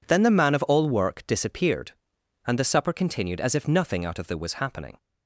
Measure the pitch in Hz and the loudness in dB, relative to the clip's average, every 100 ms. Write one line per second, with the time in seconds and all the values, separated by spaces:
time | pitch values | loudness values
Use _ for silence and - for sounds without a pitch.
0 | - 175 226 202 147 143 139 147 156 113 | 2 4 6 4 4 2 2 2 4 2
1 | 92 - - 110 107 - 175 82 60 _ | 0 -4 -4 -4 -4 -2 -2 -2 -8 _
2 | _ _ _ _ - 123 131 156 175 - | _ _ _ _ -4 -2 2 0 0 -4
3 | 180 - 90 87 123 143 139 165 170 92 | -4 -2 -4 -2 -2 -2 0 0 0 -4
4 | 87 82 87 82 82 - 135 - 67 - | -4 -6 -6 -6 -6 -6 -6 -8 -14 -16
5 | _ _ | _ _